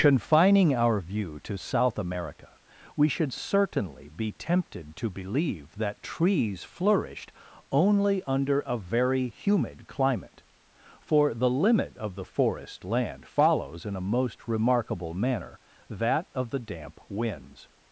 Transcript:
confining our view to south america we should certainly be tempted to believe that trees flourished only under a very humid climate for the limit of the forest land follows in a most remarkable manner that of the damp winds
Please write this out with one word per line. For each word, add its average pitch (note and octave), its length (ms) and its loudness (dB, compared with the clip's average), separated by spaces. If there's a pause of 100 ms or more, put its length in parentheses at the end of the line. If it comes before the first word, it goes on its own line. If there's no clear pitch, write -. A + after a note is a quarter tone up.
confining D#3+ 720 6
our A#2+ 260 4
view F2 420 -4
to G2 180 -6
south B2 400 0
america F2+ 580 -6 (400)
we D3+ 100 6
should D3 240 -2
certainly F#2 760 -2
be G#2+ 220 -4
tempted G2 680 -4
to A2+ 140 -2
believe F#2+ 680 -4
that G#2 260 -4
trees D3+ 640 0
flourished D#3+ 720 -2 (360)
only G3 540 2
under C#3 360 0
a B2+ 180 -4
very B2+ 500 0
humid A#2+ 640 -2
climate C3 560 -2 (580)
for D3 320 2
the B2 160 2
limit C#3 480 2
of G#2+ 160 -4
the F#2 120 -8
forest F#2 580 -2
land F#2 420 -4
follows G#2+ 600 0
in G2+ 100 -4
a F#2 160 -2
most B2 360 -2
remarkable A2 680 0
manner F#2+ 420 -4 (320)
that A2+ 420 -2
of B2+ 200 -4
the C#3 80 -2
damp F2 400 -10 (100)
winds F2+ 580 -6 (240)